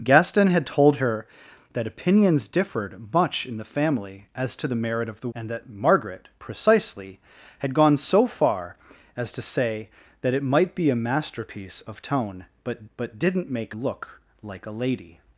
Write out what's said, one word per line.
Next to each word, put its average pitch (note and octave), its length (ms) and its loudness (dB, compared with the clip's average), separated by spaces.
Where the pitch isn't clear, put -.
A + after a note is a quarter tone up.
Gaston E3+ 440 6
had F3 180 2
told C#3+ 320 4
her A2+ 280 -2
that A2+ 140 -4
opinions F3+ 600 2
differed G#2 640 -6
much - 320 0
in A#2+ 120 -8
the A2 60 -8
family G#2 720 -4
as B2+ 220 -4
to - 100 -6
the B2+ 80 -2
merit A2+ 320 -2
of A2 140 -12
the B2 140 -6
and A2+ 160 -10
that A#2 180 -10
Margaret, A2 600 0
precisely, G#2 800 0
had C3+ 160 -4
gone D3+ 220 6
so G#3+ 300 2
far G2 500 -2
as B2 160 -6
to - 80 -6
say A2 480 -4
that B2+ 120 0
it C#3 100 -2
might D3+ 320 2
be E3 140 2
a B2+ 60 2
masterpiece A2+ 840 -6
of - 200 -16
tone G#2 440 -4
but A2 320 -10
but A#2 240 -8
didn't F3+ 320 -2
make A2+ 240 -6
look A2+ 480 -8
like G2 240 -12
a G#2+ 40 -10
lady. G#2+ 500 -6